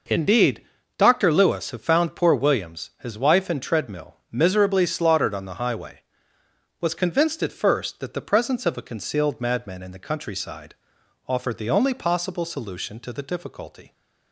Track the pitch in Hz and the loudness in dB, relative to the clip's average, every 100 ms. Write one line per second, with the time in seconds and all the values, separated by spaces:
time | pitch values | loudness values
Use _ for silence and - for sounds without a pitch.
0 | - 175 156 233 165 113 _ _ _ - | 0 0 4 4 4 0 _ _ _ 4
1 | 208 240 185 156 185 95 - 117 - 165 | 4 6 4 4 4 2 -6 -6 0 2
2 | 170 - 170 131 139 127 85 85 - _ | 2 2 2 4 2 0 -2 -12 -16 _
3 | 123 110 135 185 185 151 - 160 131 92 | -10 -2 2 2 2 -6 0 -2 -2 -12
4 | 78 _ _ 117 175 208 196 190 175 - | -14 _ _ 2 2 4 2 2 0 2
5 | 165 160 120 98 95 90 123 110 73 - | 2 4 2 -2 -6 -4 -4 -4 -8 -14
6 | _ _ _ _ _ _ _ _ 165 - | _ _ _ _ _ _ _ _ -4 0
7 | 180 170 311 - 147 - 202 104 - - | 0 2 0 0 -6 0 2 2 -2 -8
8 | 127 139 - 214 240 254 170 131 - 110 | -8 -8 0 0 2 -2 -2 -4 -10 -10
9 | - 147 151 123 123 123 117 92 92 92 | -4 -2 -2 -2 -2 -2 -4 -10 -10 -14
10 | - 151 - 95 - 78 76 - _ _ | -6 -6 -6 -8 -10 -12 -16 -20 _ _
11 | _ _ - 127 127 110 110 160 269 262 | _ _ -4 -2 -2 -4 0 2 2 -2
12 | 175 175 - 170 165 - 104 90 - 110 | -2 -2 -2 -6 -6 -6 -8 -8 -10 -10
13 | - 117 135 - 117 - 78 - - _ | -10 -10 -8 -8 -8 -12 -14 -14 -20 _
14 | _ _ _ | _ _ _